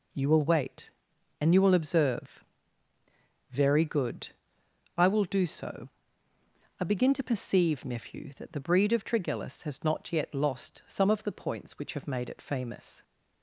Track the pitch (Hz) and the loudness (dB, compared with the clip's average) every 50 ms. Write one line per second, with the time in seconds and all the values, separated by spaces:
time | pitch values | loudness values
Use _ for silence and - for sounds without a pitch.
0 | _ _ _ 147 135 143 156 156 147 147 165 156 127 - _ - - - _ _ | _ _ _ -2 2 4 4 4 6 4 2 2 2 -2 _ -14 -20 -20 _ _
1 | _ _ _ _ _ _ _ _ 147 160 175 190 190 196 185 175 156 - - 165 | _ _ _ _ _ _ _ _ 2 4 6 6 6 6 4 4 2 2 2 2
2 | 151 135 120 - - - - - _ _ _ _ _ _ _ _ _ _ _ _ | 2 2 0 -2 -6 -12 -20 -20 _ _ _ _ _ _ _ _ _ _ _ _
3 | _ _ _ _ _ _ _ _ _ _ 127 131 139 139 143 151 165 151 - 147 | _ _ _ _ _ _ _ _ _ _ 0 2 4 4 4 2 2 2 0 0
4 | 131 120 - - - - - _ _ _ _ _ _ _ _ _ _ _ _ - | 0 0 -4 -8 -14 -16 -18 _ _ _ _ _ _ _ _ _ _ _ _ 2
5 | 175 190 202 214 202 - - 196 185 165 - - - - - - - 135 _ _ | 2 4 4 2 0 0 0 0 0 0 -2 -8 -10 -10 -10 -10 -12 -14 _ _
6 | _ _ _ _ _ _ _ _ _ _ _ _ _ _ _ _ 185 165 214 180 | _ _ _ _ _ _ _ _ _ _ _ _ _ _ _ _ -2 -2 0 2
7 | 247 262 269 - 254 - 240 196 - - - 185 175 165 151 - - 135 123 120 | 2 2 2 0 0 -2 -2 -2 -2 2 2 4 4 4 0 -2 -4 -6 -6 -6
8 | - - - - - 139 135 - 143 - - 143 135 - 175 190 202 202 226 220 | -6 -10 -12 -12 -12 -12 -12 -12 -14 -8 -8 -8 -2 2 2 4 4 2 0 -2
9 | - - - 220 170 - 123 107 113 131 - - - 151 135 - - 156 156 - | -2 -2 -2 -2 -2 -2 -4 -4 -6 -8 -10 -8 -8 -8 -8 -2 0 0 0 0
10 | - - 170 160 139 _ - 135 147 143 127 - - - _ - _ - - - | -4 -4 -2 -2 -2 _ -2 0 0 0 0 -2 -10 -14 _ -18 _ -12 0 2
11 | 190 196 214 208 - 208 - - - 151 117 107 - - - - 147 - - 143 | 2 2 2 0 -2 -8 -8 -4 -4 -4 -4 -4 -8 -12 -10 -10 -10 -8 -8 -6
12 | - - 135 123 123 - - - - - 143 131 127 120 113 - - - - - | -4 -4 -4 -4 -4 -6 -8 -14 -6 -4 -4 -4 -2 -6 -8 -10 -12 -16 -16 -18
13 | _ _ _ _ _ _ _ _ | _ _ _ _ _ _ _ _